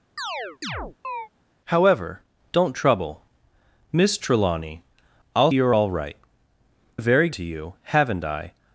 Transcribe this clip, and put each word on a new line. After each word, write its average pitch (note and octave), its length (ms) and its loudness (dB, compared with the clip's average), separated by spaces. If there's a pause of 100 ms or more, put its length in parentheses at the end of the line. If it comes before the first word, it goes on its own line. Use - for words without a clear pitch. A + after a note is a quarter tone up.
(1700)
However, D#3+ 560 0 (300)
don't F3 200 2
trouble. F#2+ 500 0 (680)
Miss F#3 260 2
Trelawney, E2 640 0 (520)
I'll C3+ 180 4
you're C3 260 2
all G#2+ 180 4
right. D#2 260 -4 (800)
A - 40 -6
very C3 320 4
to F#2 120 -8
you, D#2+ 300 -8 (100)
haven't A#2+ 400 0
I D#2 280 -6 (240)